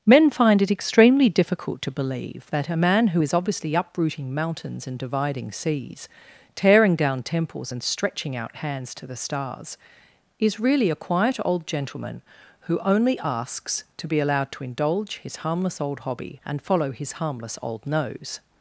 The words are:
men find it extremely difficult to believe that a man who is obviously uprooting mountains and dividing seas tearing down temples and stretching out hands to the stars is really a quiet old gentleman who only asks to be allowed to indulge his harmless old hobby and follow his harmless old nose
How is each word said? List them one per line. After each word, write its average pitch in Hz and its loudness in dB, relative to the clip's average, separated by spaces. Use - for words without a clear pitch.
men 285 10
find 214 6
it 190 0
extremely 240 6
difficult - 0
to 139 -6
believe 131 -6
that 147 -2
a 170 -2
man 185 4
who 170 2
is 151 2
obviously 170 -2
uprooting 156 -2
mountains 147 -6
and 127 -8
dividing 131 -4
seas - -6
tearing 202 6
down 135 0
temples 156 -4
and 123 -8
stretching - -6
out 117 -8
hands 139 -6
to - -16
the 131 -10
stars - -8
is 214 0
really 247 2
a 147 0
quiet 190 0
old 175 -2
gentleman 123 -6
who 165 -2
only 226 2
asks - -6
to - -10
be 151 0
allowed 143 0
to - -12
indulge 151 -4
his - -12
harmless 170 -2
old 143 -4
hobby 131 -8
and 143 -4
follow 160 0
his 135 -10
harmless 123 -6
old 113 -8
nose 143 -4